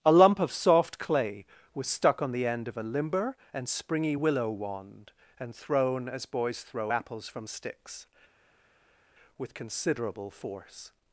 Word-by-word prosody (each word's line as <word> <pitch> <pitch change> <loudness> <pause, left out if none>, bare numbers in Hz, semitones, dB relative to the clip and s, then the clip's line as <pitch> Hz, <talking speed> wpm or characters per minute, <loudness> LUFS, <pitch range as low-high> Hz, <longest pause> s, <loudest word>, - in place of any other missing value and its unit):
A 155 - +8
lump 190 +4 +10
of 175 - +1
soft 170 -2 +5
clay 105 - -1 0.3
was - - -5
stuck - - +3
on 140 - -2
the 125 0 -1
end 120 0 -3
of 120 - -8
a 115 - -5
limber 155 - -2 0.2
and 130 -2 -6
springy 155 +2 -1
willow 145 -5 +1
wand 100 -1 -8 0.3
and 120 -3 -10
thrown 130 -3 0
as 130 0 -7
boys 120 0 -3
throw 110 -2 -4
apples 115 -2 -3
from 110 - -11
sticks, - - -10 1.3
with - - -9
considerable 115 - -4
force. - - -12
125 Hz, 150 wpm, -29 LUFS, 110-155 Hz, 1.3 s, lump